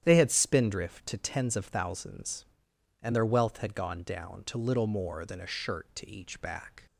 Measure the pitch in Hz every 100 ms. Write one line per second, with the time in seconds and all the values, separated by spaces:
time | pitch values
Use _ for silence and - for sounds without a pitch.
0 | - 170 143 - - 139 113 95 87 -
1 | - 113 - 139 123 107 - 101 90 90
2 | - - - - - _ _ _ _ _
3 | 117 113 110 120 113 - 104 104 90 87
4 | 87 90 87 92 - 120 117 120 110 104
5 | 87 80 85 92 87 - - 87 - -
6 | - 104 92 - 85 85 - - -